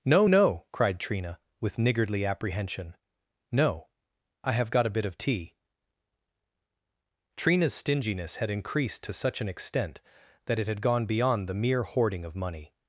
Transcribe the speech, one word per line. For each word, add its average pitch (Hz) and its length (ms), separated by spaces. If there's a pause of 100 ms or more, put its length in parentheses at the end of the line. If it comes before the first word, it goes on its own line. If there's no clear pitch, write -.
"No, 170 220
no," 185 460
cried 101 280
Trina, 90 400 (200)
with - 180
niggardly 110 480
apprehension; 98 720 (560)
"no, 120 360 (560)
I 127 100
have 117 160
got 120 160
a 110 40
bit 104 160
of 95 120
tea." 95 380 (1800)
Trina's 170 380
stinginess 107 640
had 107 120
increased 104 540
to - 100
such - 280
an 104 80
extent 92 520 (440)
that 113 140
it 101 80
had 104 140
gone 120 240
beyond 110 420
the 95 60
mere 123 300
hoarding 104 400
of 82 120
money. 85 380 (140)